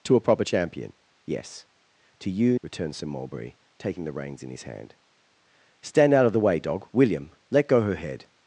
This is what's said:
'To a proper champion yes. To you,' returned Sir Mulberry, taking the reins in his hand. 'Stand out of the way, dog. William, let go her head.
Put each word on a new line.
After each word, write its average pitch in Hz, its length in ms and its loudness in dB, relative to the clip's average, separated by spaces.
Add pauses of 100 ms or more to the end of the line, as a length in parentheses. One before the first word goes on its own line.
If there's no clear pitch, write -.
'To 135 120 4
a 113 60 4
proper 110 220 2
champion 85 500 -4 (320)
yes. - 400 -10 (540)
To 101 120 -6
you,' 120 300 0
returned 78 340 -8
Sir 76 100 -10
Mulberry, 65 500 -10 (220)
taking 90 260 -8
the 76 80 -8
reins 69 300 -12
in 65 80 -14
his 64 120 -14
hand. 55 320 -16 (880)
'Stand 147 320 4
out 131 120 6
of 110 60 4
the 110 80 2
way, 95 200 4
dog. 76 320 -6
William, 92 400 2 (180)
let 143 180 2
go 123 140 4
her 101 140 -2
head. 76 300 -12 (200)